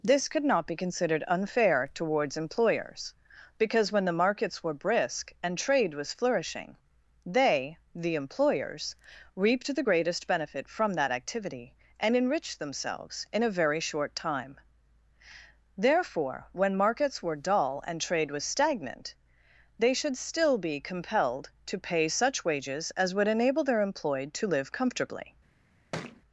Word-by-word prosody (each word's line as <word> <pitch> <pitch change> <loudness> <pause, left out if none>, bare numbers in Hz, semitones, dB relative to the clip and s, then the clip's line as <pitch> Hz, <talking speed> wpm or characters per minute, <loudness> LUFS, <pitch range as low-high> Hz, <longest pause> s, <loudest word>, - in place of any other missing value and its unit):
This 265 +5 +4
could 315 -1 -1
not 245 - +3
be 170 - -5
considered 170 -2 -1
unfair 195 - +3
towards 155 -4 -1
employers, 160 +9 -1 0.5
because 220 -2 +3
when 205 -2 +2
the 175 -1 0
markets 200 +2 +1
were 165 -2 -2
brisk 180 +11 0
and 175 0 -1
trade 265 - +3
was 145 0 -6
flourishing, 245 +1 -1 0.5
they 175 - +3 0.2
(the 170 -1 -2
employers) 255 - -1 0.4
reaped 250 +8 +2
the 315 - 0
greatest 170 - +2
benefit 150 -5 -2
from 220 -3 0
that 145 -5 +1
activity, 130 - -6 0.2
and 215 +3 +3
enriched 260 +6 0
themselves 145 -3 -6
in 210 - +2
a 235 - +2
very 160 -4 +2
short 150 -2 -3
time: 140 -4 -4 1.2
therefore, 260 - +1
when 195 +2 +1
markets 235 +8 +2
were 155 -5 -4
dull 180 -8 +1
and 165 -2 -6
trade 155 -4 0
was 145 -1 -4
stagnant, 285 - -1 0.6
they 235 +4 +5
should 265 0 -1
still 315 -2 +2
be 160 -7 -4
compelled 180 +7 -2
to 210 - -5
pay 170 -4 +1
such 245 - +2
wages 145 -1 -2
as 185 -1 0
would 205 +1 +2
enable 255 +8 +3
their 245 -6 +3
employed 150 -8 -2
to 220 - -2
live 135 -8 -1
comfortably. 255 -1 -3
185 Hz, 140 wpm, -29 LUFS, 155-235 Hz, 1.2 s, they